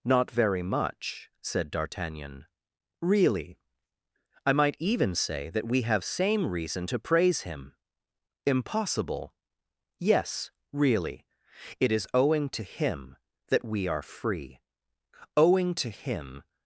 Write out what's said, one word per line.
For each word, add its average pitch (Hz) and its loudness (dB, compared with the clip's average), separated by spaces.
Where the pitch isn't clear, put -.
"Not 127 2
very 101 2
much," - -4
said 82 -4
D'Artagnan. 76 -6
"Really!" 151 2
"I 135 4
might 147 2
even 165 0
say 76 -4
that 107 -2
we 123 2
have 110 0
same 202 0
reason 90 -2
to - -2
praise 175 2
him." 71 -12
"Impossible!" 117 -2
"Yes, 175 0
really; 110 0
it 123 4
is 110 0
owing 147 2
to - -8
him 78 -6
that 127 2
we 104 -2
are 76 -2
free." 78 -6
"Owing 180 4
to 131 -4
him?" 73 -8